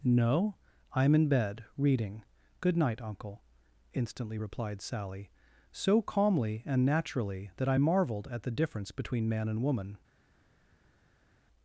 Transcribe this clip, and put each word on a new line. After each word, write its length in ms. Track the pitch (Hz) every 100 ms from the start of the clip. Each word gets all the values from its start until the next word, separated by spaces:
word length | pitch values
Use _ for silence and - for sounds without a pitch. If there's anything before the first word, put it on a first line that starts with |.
"No. 520 | 131 120 117 147 208 - _ _ _
I'm 200 | 131 135
in 140 | 156 151
bed, 360 | 135 104 110 - -
reading. 460 | 143 127 104 107 - _ _ _
Good 160 | 180
night, 240 | 175 139 110
Uncle," 440 | 113 101 104 101 _ _ _ _ _
instantly 460 | - 120 - 110 110
replied 420 | 107 - 110 104
Sally, 500 | - 113 98 95 98 _ _ _ _
so 280 | - 190 220
calmly 640 | 208 202 208 180 110 110 135
and 200 | 131 131
naturally 640 | 156 - 135 104 95 98 -
that 100 | 131
I 120 | 131
marveled 500 | 147 190 151 104 104
at 160 | 117
the 80 | -
difference 400 | 117 160 110 98
between 360 | - 113 120 113
man 200 | 110 110
and 120 | 110
woman. 380 | 135 123 95 104 _ _ _ _ _ _ _ _ _ _ _ _ _ _ _ _